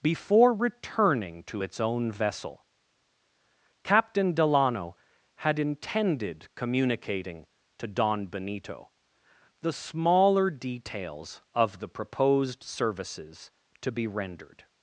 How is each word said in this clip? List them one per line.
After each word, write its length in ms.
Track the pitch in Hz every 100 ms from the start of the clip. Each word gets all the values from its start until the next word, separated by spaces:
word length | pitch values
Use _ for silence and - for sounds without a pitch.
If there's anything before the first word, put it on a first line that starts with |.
Before 520 | 156 165 - 208 247
returning 880 | 214 233 _ - - 202 131 92 85
to 200 | - 104
its 200 | 95 -
own 300 | 113 120 117
vessel, 540 | 101 107 - 87 67 _ _ _ _ _ _ _ _ _ _ _ _
Captain 500 | - 208 220 202 190
Delano 640 | 156 156 143 135 110 85 - _ _ _ _
had 220 | 156 151
intended 880 | 147 143 - 220 208 139 101 80 -
communicating 920 | - 123 127 131 117 - 98 90 82 76 _ _ -
to 80 | 110
Don 400 | 101 110 104 98
Benito 640 | 95 95 101 - 67 - _ _ _ _ _ _ _
the 120 | 165
smaller 760 | - - 160 165 180 196 196 190
details 920 | 139 127 123 - 104 87 76 80 - _
of 260 | 117 113 95
the 100 | 98
proposed 760 | - 104 - 135 139 135 123
services 880 | - - 117 98 95 - 78 80 - _ _ _
to 100 | 131
be 160 | 117 110
rendered. 580 | 101 95 85 73 - _ _